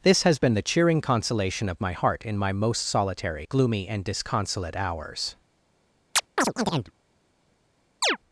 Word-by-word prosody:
This 190 -1 +7
has 170 -7 +5
been 130 -5 +4
the 100 - 0
cheering 170 -2 +4
consolation 110 -6 0
of 85 - -7
my - - -2
heart - - -1
in 110 -2 -4
my 100 -1 -1
most 110 +3 0
solitary, 90 -7 -2
gloomy, 115 -8 +2
and 100 -1 -6
disconsolate - - -3
hours. 85 -6 -4
105 Hz, 125 wpm, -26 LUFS, 95-130 Hz, -, This